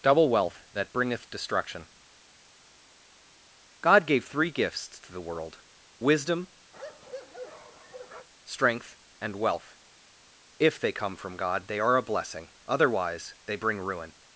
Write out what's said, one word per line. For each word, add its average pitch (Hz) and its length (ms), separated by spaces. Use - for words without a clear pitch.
double 143 260
WEALTH 101 320
THAT 98 200
BRINGETH 123 360
DESTRUCTION 90 580
God 180 260
gave 139 180
three 156 260
gifts 110 380
to - 240
the 90 80
world, 82 400
wisdom, 156 480
strength - 520
and 107 140
wealth. 104 400
If 156 220
they 107 120
come 95 240
from 92 220
God, 92 300
they 104 120
are 120 160
a 127 60
blessing, 87 480
otherwise 104 680
they 104 100
bring 107 220
ruin. 90 340